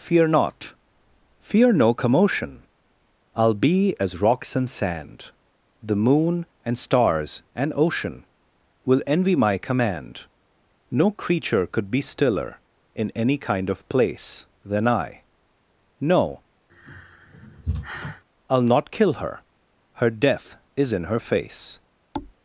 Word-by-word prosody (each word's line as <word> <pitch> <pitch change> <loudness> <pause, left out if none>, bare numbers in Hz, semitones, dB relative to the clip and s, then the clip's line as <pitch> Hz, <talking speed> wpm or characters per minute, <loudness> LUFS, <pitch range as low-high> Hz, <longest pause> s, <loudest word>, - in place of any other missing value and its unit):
"Fear 170 -2 +4
not, 155 -1 0 0.6
fear 240 +4 +4
no 120 - +5
commotion, 125 - +1 0.7
I'll 115 0 +4
be 185 - +2
as 95 -2 -3
rocks 120 +5 +2
and 130 -1 0
sand; 85 - -5 0.5
The 105 -1 -1
moon 155 +10 +2 0.2
and 120 0 -2
stars 115 - +2
and - - -2
ocean - - -1 0.6
Will 130 +1 +4
envy 185 +6 +2
my 105 - +3
command; 105 - -3 0.6
No 165 +12 +3
creature 175 - -1
could 100 -3 -5
be 130 - +1
stiller - - -1 0.3
In 110 -2 -3
any 125 +5 +1
kind 100 -8 -3
of 95 0 -5
place - - -1 0.2
Than 105 +3 -1
I. 120 -1 -1 0.7
No, - - +1 2.0
I'll 130 -1 +3
not 120 0 +3
kill - - +3
her; - - -8 0.5
Her 120 -1 +1
death 110 - 0 0.2
is 140 -5 +1
in 85 - -2
her - - -1
face. - - -4
120 Hz, 120 wpm, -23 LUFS, 105-145 Hz, 2.0 s, no